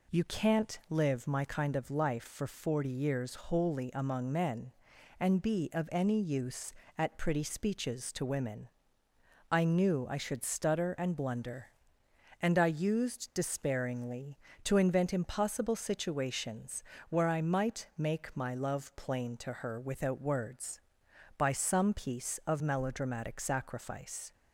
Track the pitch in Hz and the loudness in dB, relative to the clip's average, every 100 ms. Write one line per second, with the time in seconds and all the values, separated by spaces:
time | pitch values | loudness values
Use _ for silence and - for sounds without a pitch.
0 | - 170 170 - 214 220 220 - - 160 | 0 0 0 2 4 4 2 -8 -2 2
1 | 147 123 - 139 139 - 147 139 123 143 | 4 2 0 0 0 -2 0 -2 -2 0
2 | 151 117 - - 139 - 165 151 139 127 | 0 0 -6 -8 -8 -4 0 0 0 0
3 | 147 131 127 - - 170 170 139 127 139 | 0 0 -4 -10 -2 0 2 0 -4 -4
4 | 135 127 127 156 170 113 123 - - - | -2 -2 -2 0 0 -2 -10 -16 -20 -20
5 | - - 185 190 226 208 147 165 160 175 | -20 -2 2 4 2 0 0 -2 -2 0
6 | 190 220 180 139 127 - - - - - | 2 2 2 0 0 -6 -12 -14 -14 -2
7 | 160 - - 151 151 - 214 190 143 120 | -2 0 0 0 -2 -2 -2 -2 -4 -4
8 | - - 127 139 120 107 123 _ _ _ | -8 -4 -2 0 -2 -6 -14 _ _ _
9 | _ _ _ - _ 165 165 170 196 147 | _ _ _ -20 _ 4 6 6 6 4
10 | 123 143 - 135 - - 156 160 175 - | 0 -4 -2 -4 -2 0 2 2 0 0
11 | 180 156 135 120 120 127 - _ _ _ | -2 0 0 -2 -4 -8 -14 _ _ _
12 | _ _ - - 175 175 170 151 190 220 | _ _ -20 0 4 6 6 4 2 2
13 | 247 - - - 175 - 143 131 123 123 | 0 -4 -4 -2 -2 -2 0 0 0 -4
14 | 120 123 139 139 - - - 202 185 180 | -6 -6 -10 -14 -20 -10 4 6 8 6
15 | 180 190 175 - 208 - 226 226 - 202 | 4 0 -2 0 0 0 0 -2 -2 -2
16 | - 143 131 - 123 113 131 - - - | -2 -2 -2 -4 -6 -8 -10 -10 -12 -20
17 | - 165 165 160 160 185 220 - - - | -2 2 2 2 2 2 2 -2 -12 -2
18 | 151 160 - 147 127 127 139 139 - - | 0 0 -4 -4 -4 -2 0 -2 -4 -12
19 | - 131 120 117 - 123 123 113 131 135 | -4 -2 -2 -6 -8 -6 -6 -6 -6 -2
20 | 139 131 139 139 113 131 - - _ _ | -2 -2 0 0 -2 -8 -12 -12 _ _
21 | _ - - - 139 139 - 185 202 202 | _ -20 -20 0 2 2 2 4 4 2
22 | - 123 - - - 156 151 135 131 - | -4 -4 -6 -6 -2 0 2 2 0 -2
23 | 131 120 113 - - 135 - 120 - 120 | -2 -2 -6 -6 -2 -2 -2 -10 -8 -10
24 | 143 - - _ _ | -10 -12 -12 _ _